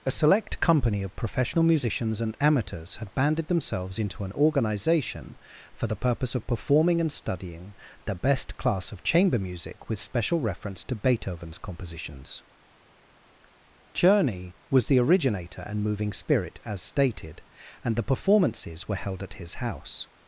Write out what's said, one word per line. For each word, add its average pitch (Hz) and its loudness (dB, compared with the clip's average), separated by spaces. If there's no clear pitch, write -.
A - -2
select 170 2
company 117 4
of 95 -8
professional - -2
musicians 123 2
and 110 -2
amateurs 123 0
had - -10
banded 151 0
themselves 98 0
into 104 -2
an 92 -4
organization 139 0
for - -2
the 107 -4
purpose 123 2
of 117 -2
performing 160 2
and 165 0
studying 90 -4
the 101 -2
best 131 0
class 101 0
of 98 -14
chamber 165 2
music 90 -6
with 110 0
special - 0
reference 101 -4
to 123 -2
Beethoven's 92 -2
compositions. 80 -8
Czerny 127 2
was 131 6
the 127 4
originator 123 0
and 104 -4
moving 104 -2
spirit, 95 0
as 104 -2
stated, 120 0
and 113 0
the 110 -2
performances 135 2
were 98 -4
held 95 -4
at - -8
his 82 -4
house. - -4